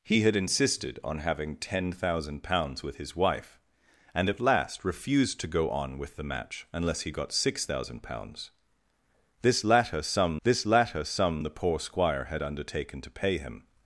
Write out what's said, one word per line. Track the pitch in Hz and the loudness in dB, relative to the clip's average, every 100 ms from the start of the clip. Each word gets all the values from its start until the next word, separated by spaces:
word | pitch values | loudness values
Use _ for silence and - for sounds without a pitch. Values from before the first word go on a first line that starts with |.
He | - 110 | 4 4
had | 107 | 6
insisted | 104 95 - 139 - 67 64 | 4 0 2 2 0 -6 -8
on | - 78 | -6 -4
having | 80 78 76 71 | -2 -2 -4 -8
ten | - 95 90 | -4 -2 -2
thousand | 90 92 82 73 73 | -2 -2 -2 -4 -10
pounds | - 90 73 65 | 0 0 0 -6
with | 71 - | -10 -8
his | 71 82 | -10 2
wife, | 92 64 - _ _ _ _ _ _ | 2 2 -8 _ _ _ _ _ _
and | - 92 | 0 0
at | 101 | 2
last | 123 113 65 - | 4 4 2 -2
refused | 92 85 - 139 123 - | -4 -4 2 2 2 0
to | 82 | -2
go | 82 80 | 0 2
on | 71 67 67 | 0 -4 -6
with | 69 - | -8 -6
the | |
match | 73 64 - - - | -6 -6 -6 -12 -8
unless | 82 85 80 | -2 0 0
he | - | -4
got | 78 69 | -4 -4
six | 104 131 135 - | 0 -2 -2 -4
thousand | 69 64 60 | -4 -4 -10
pounds. | - 60 50 - - _ _ _ _ _ _ _ _ _ | -8 -8 -8 -12 -16 _ _ _ _ _ _ _ _ _
This | 120 120 | 2 4
latter | 107 117 113 78 | 6 6 6 -4
sum | - - 90 78 | -2 2 2 4
this | 117 127 | 2 2
latter | 104 117 113 78 | 4 4 4 -2
sum | 76 - 92 78 | -4 0 0 0
the | 76 | -4
poor | - 90 80 | -2 0 0
squire | - - 87 69 | -2 0 2 0
had | 64 78 | -4 -4
undertaken | 71 73 71 78 69 69 | -4 -6 -6 -6 -6 -10
to | 67 | -14
pay | - 98 87 | -2 0 0
him. | 67 52 _ _ | -4 -14 _ _